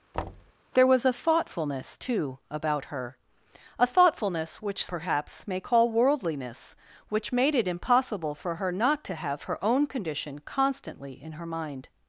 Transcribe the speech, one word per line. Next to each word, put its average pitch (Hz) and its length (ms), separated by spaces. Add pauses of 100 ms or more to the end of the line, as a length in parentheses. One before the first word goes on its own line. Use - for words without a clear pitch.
(720)
There 262 140
was 262 180
a 254 80
thoughtfulness 151 840
too 156 420 (100)
about 151 360
her, 127 320 (600)
a 247 80
thoughtfulness 196 760
which 202 240
perhaps, 160 640
may 190 140
call 233 300
worldliness, 214 880 (320)
which 214 240
made 269 220
it 214 120
impossible 175 680
for 170 220
her 185 160
not 240 340
to 175 100
have 151 280
her - 200
own 262 240
condition 156 520
constantly 262 760
in 156 200
her 165 140
mind. 156 420 (200)